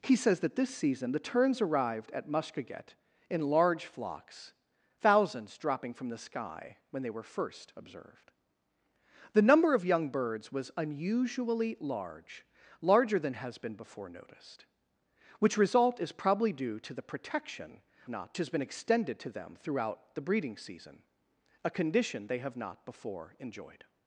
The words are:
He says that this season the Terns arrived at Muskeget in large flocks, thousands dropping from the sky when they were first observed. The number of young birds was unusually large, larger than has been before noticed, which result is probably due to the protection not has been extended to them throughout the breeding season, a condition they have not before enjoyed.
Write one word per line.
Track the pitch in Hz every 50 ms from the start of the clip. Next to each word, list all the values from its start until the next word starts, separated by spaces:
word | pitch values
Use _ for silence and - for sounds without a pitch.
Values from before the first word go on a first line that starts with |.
He | - - 262
says | 208 - 226 185 -
that | - 160 -
this | - 262 254 -
season | - - 147 131 120 127 120
the | 135 151
Terns | - - - 240 254 269 254 254
arrived | 226 165 151 139 127 117 113 110 110 -
at | - 135 - 151
Muskeget | 147 156 151 - - 143 123 - - - - - - _ _ _ _ _ _ _
in | 185 165
large | 151 139 147 156 175 180 170 156 -
flocks, | - - 131 117 95 78 73 - - - - - - _ _ _ _ _ _ _ _ _
thousands | _ - 214 202 214 208 - - 123 107 104 -
dropping | - - 151 135 120 - 123 120
from | - 135 120
the | 117
sky | 110 - - - 135 113 90 78 87 - - 113 _ _ _
when | - 135 131
they | 117
were | 107 113 107
first | - - - 165 98 - - - - _
observed. | - - - - - - - - _ _ _ _ _ _ _ _ _ _ _ _ _ _ _ _ _ _ _ _ - - - _
The | 214
number | 208 226 285 320 330 320 285
of | 214 175
young | 180 175 165 160 139
birds | 123 135 123 117 110 110 - -
was | 135 135 127 - -
unusually | 170 160 151 147 143 165 190 220 247 254 233 - 254 247 226 233 226 226 226 220 -
large, | 165 139 127 104 92 85 78 78 - - - - _ _ _ _ - - - _
larger | - 175 196 233 262 214 214 180
than | 147 143 123
has | 107 123 123 113
been | - - 113 107
before | 98 113 - - 113 98 87
noticed, | 85 87 - - - - - - - _ - _ _ _ _ _ _ _ _ _ _ _ _ - - -
which | 214 208 -
result | 214 202 190 - 247 240 247 247 -
is | 170 147
probably | - - - 196 202 202 226 220
due | 165 131 135 120 107 110
to | - - 135
the | 131 -
protection | - - 139 - - - 302 - - - - 85 78 - 104 _ _ _ _ -
not | - 117 101 87 - -
has | - 170 131
been | - 151
extended | 135 - - - - - 226 233 214 139 110 -
to | - 135
them | 104 104 90 - 87
throughout | - - 160 143 131 113 110 95 _ _ _ _
the | 156
breeding | 143 160 202 220 165 123 104
season, | - - - 90 80 - 78 67 - _ _ _ _ _ _ _ _ _ _ _ _ -
a | 170
condition | - - 175 156 160 240 233 - - 113 101
they | 104 127 123
have | 127 139 120
not | 123 110 95 87 _ _
before | - 120 - - 117 98 85 80 85 101 _
enjoyed. | 131 123 107 107 80 78 85 _ - _ _ _ _